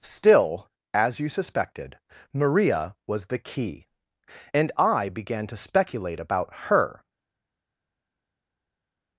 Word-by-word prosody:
Still, - - +5 0.3
as 125 - +2
you 150 0 -2
suspected, 185 +5 -5 0.3
Maria 140 - +2
was 105 -3 -5
the 125 - -3
key, 110 - -7 0.7
and 150 +2 +3
I 100 - +3
began 105 +3 -6
to 115 - -11
speculate 115 - -1
about - - -3
her. - - +2
120 Hz, 100 wpm, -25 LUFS, 100-145 Hz, 0.7 s, Still